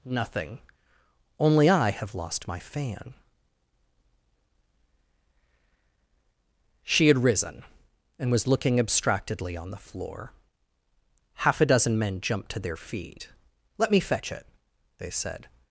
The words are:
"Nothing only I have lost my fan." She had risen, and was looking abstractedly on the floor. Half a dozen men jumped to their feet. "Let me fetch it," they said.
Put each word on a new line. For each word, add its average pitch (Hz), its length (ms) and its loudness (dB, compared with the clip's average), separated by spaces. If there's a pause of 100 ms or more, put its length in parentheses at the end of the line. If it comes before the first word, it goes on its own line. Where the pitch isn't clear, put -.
"Nothing 117 560 -6 (800)
only 151 300 6
I 147 220 4
have 101 240 -8
lost 85 320 -6
my 87 120 -6
fan." 131 540 -10 (3750)
She - 240 4
had 131 160 6
risen, - 400 0 (560)
and 123 120 0
was 117 160 2
looking 127 320 2
abstractedly 98 760 -2
on 85 160 -10
the 98 60 -10
floor. 87 560 -12 (1000)
Half - 260 2
a 160 40 8
dozen 123 320 4
men 101 240 -2
jumped - 300 -4
to - 80 -6
their 87 180 -6
feet. - 520 -12 (480)
"Let 220 140 0
me 202 80 6
fetch - 320 -2
it," - 140 -10 (520)
they - 120 -8
said. - 380 -8 (220)